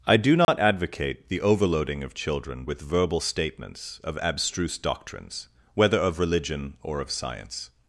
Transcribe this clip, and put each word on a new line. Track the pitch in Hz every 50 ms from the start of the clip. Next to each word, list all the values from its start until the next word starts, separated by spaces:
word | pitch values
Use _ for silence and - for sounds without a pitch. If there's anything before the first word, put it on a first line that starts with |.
| _
I | - 107
do | 110 110 135 160
not | 170 170 170 147 -
advocate | 104 107 104 90 87 - - - 73 69 65 - _ -
the | 92 -
overloading | - 101 107 98 101 90 82 78 76 69 71 71 69
of | 67 -
children | - - 80 73 69 65 - 64 64 64
with | 73 73 71
verbal | 71 71 80 90 90 82 85 80
statements | - - - - 80 78 - - - 50 - - - - - -
of | - 82 78 -
abstruse | - 85 76 69 - - - 90 87 80 -
doctrines, | - - 78 62 - - - - 50 50 - - - - _ _ _ _ _ _
whether | 101 107 104 113 92
of | 87 95 85 90
religion | 90 85 85 85 - - 76 71 69 69 67 _
or | - 78 76 71
of | 67 -
science. | - - - 62 60 50 50 50 - - - - _ _ _